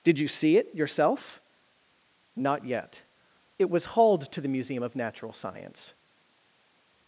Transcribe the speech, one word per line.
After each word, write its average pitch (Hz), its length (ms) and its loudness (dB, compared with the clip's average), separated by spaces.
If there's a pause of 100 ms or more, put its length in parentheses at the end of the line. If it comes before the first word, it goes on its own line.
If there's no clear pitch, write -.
"Did 160 160 6
you 147 80 0
see 156 300 2
it - 160 0
yourself?" - 680 -2 (920)
"Not 139 300 -2
yet. 123 380 -6 (560)
It 185 100 2
was 170 240 -2
hauled 208 380 4
to 160 100 -8
the 139 60 -6
Museum 131 340 -4
of 120 140 -6
Natural 113 360 -6
Science. - 640 -14 (1120)